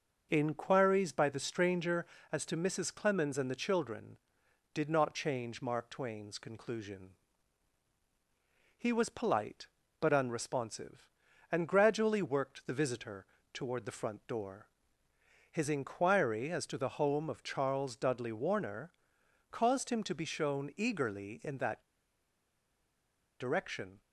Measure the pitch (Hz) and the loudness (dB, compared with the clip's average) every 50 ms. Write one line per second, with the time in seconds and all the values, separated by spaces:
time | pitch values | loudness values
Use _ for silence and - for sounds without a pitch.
0 | _ _ _ _ _ _ 165 151 147 156 151 - - - 190 190 190 190 190 196 | _ _ _ _ _ _ 2 2 2 2 -2 -4 2 4 6 8 8 6 6 4
1 | 196 156 - - 151 143 131 139 - - - - 175 180 180 180 160 175 175 170 | 2 0 2 2 2 2 2 -2 -6 -4 0 2 2 2 2 0 0 0 -2 -2
2 | 160 - - - - - - 151 - - 160 160 170 190 - - 170 - - - | -2 -6 -18 -20 -10 -6 -6 -6 -4 -4 -4 -2 -2 -2 -2 -2 -4 -6 -6 0
3 | - 214 202 180 151 147 131 143 135 127 131 - - - 196 180 143 - 107 104 | 0 2 2 2 0 0 0 -2 -2 -2 -4 -4 0 0 2 2 0 -2 -8 -10
4 | 104 107 107 _ _ _ _ _ _ _ _ _ _ _ _ 160 151 147 160 160 | -12 -16 -20 _ _ _ _ _ _ _ _ _ _ _ _ -2 0 4 4 4
5 | 151 147 - - - 165 135 127 120 117 110 - 135 123 120 117 - _ - - | 4 4 2 -4 -2 -2 -2 -2 -4 -6 -8 -6 -4 -2 -2 -2 -2 _ -8 -6
6 | 135 120 110 107 104 107 101 - - 117 113 107 - - 120 113 104 101 98 95 | -6 -6 -6 -8 -10 -12 -12 -12 -12 -12 -14 -10 -8 -6 -6 -6 -6 -10 -12 -12
7 | 92 92 92 _ _ _ _ _ _ _ _ _ _ _ _ _ _ _ _ _ | -14 -20 -20 _ _ _ _ _ _ _ _ _ _ _ _ _ _ _ _ _
8 | _ _ _ _ _ _ _ _ _ _ _ _ _ _ _ _ - 240 240 226 | _ _ _ _ _ _ _ _ _ _ _ _ _ _ _ _ -2 0 2 2
9 | 226 - _ - - 208 135 107 107 - - _ - _ _ _ _ _ _ _ | 0 0 _ -2 2 4 4 2 2 -2 -10 _ -18 _ _ _ _ _ _ _
10 | - 156 147 139 131 123 117 113 - - - 131 117 107 - - - - - - | 2 4 4 4 4 2 -2 -4 -4 -2 -2 -2 -2 -4 -8 -12 -12 -14 -14 -20
11 | - _ _ _ _ _ _ _ - _ - 165 170 143 185 196 202 220 214 220 | -20 _ _ _ _ _ _ _ -6 _ 0 0 0 4 6 8 8 8 6 4
12 | 220 220 214 208 180 120 135 139 131 - _ - _ - 135 123 156 131 123 110 | 2 2 2 2 0 2 0 0 0 -2 _ -14 _ -6 0 0 2 0 0 -4
13 | - 117 101 98 - _ _ _ _ _ - - 147 120 123 123 104 120 - - | -6 -10 -10 -12 -14 _ _ _ _ _ -10 -8 -6 -4 -4 -4 -6 -8 -8 -4
14 | - 117 104 104 _ - 127 113 101 95 95 101 - _ _ _ _ _ _ _ | -4 -4 -4 -6 _ -6 -4 -4 -4 -6 -10 -14 -18 _ _ _ _ _ _ _
15 | _ _ _ _ _ _ _ _ _ _ - 170 147 131 156 139 131 - - - | _ _ _ _ _ _ _ _ _ _ -4 -2 0 0 -2 -2 -2 -6 -2 2
16 | 180 180 202 196 160 120 110 107 127 156 180 151 - - - 131 135 123 - - | 4 4 6 4 4 2 0 -2 -2 -2 -4 -4 -4 -4 -4 -4 -4 -4 0 2
17 | 151 143 143 151 160 151 127 - _ - - 156 135 135 135 139 139 135 120 _ | 2 2 2 0 -2 -4 -6 -8 _ -8 -2 0 0 0 0 0 -2 -4 -4 _
18 | 147 135 127 120 120 117 113 107 127 170 202 214 160 104 101 110 147 175 _ _ | 0 0 0 0 -2 -6 -4 -2 0 0 0 0 0 -4 -6 -8 -10 -12 _ _
19 | _ _ _ _ _ _ _ _ _ _ - - 233 240 269 254 - - 240 226 | _ _ _ _ _ _ _ _ _ _ -2 2 4 4 4 2 0 -2 -2 -2
20 | 196 - 175 139 165 - - - 160 147 143 139 139 147 - - 214 247 226 160 | -2 -4 -4 -4 -4 -6 -2 -2 0 0 0 -2 -4 -6 -4 -2 -2 -2 0 0
21 | 135 110 98 101 101 101 113 220 - 160 139 127 135 110 - - _ _ _ _ | 0 -2 -2 -4 -8 -10 -10 -8 -8 -8 -4 -2 -2 -2 -4 -6 _ _ _ _
22 | _ _ _ _ _ _ _ _ _ _ _ _ _ _ _ _ _ _ _ _ | _ _ _ _ _ _ _ _ _ _ _ _ _ _ _ _ _ _ _ _
23 | _ _ _ _ _ _ _ _ 127 123 147 190 - - - - 107 92 98 104 | _ _ _ _ _ _ _ _ -2 0 0 0 -2 -4 -10 -10 -10 -12 -12 -20
24 | _ _ | _ _